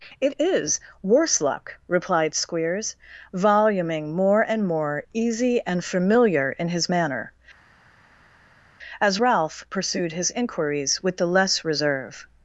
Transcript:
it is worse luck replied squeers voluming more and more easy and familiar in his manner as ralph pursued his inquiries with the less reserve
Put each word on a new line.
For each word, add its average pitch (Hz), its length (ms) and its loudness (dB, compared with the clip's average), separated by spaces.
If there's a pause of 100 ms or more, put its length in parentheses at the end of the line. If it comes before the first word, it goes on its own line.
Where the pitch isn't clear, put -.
(180)
it 277 200 2
is 311 400 0 (240)
worse 277 380 4
luck - 340 -4 (120)
replied 170 460 0
squeers 170 640 -4 (400)
voluming 185 760 2
more 190 300 4
and 220 240 0
more 151 380 -2 (100)
easy 233 500 0
and 180 220 -4
familiar 185 680 2
in 170 160 -4
his 170 200 -2
manner 147 460 -2 (1600)
as 202 220 2
ralph 214 500 0
pursued 180 440 -2
his 170 180 -2
inquiries 147 720 -2
with 185 160 -2
the 180 80 2
less 185 380 2
reserve 147 640 -2 (160)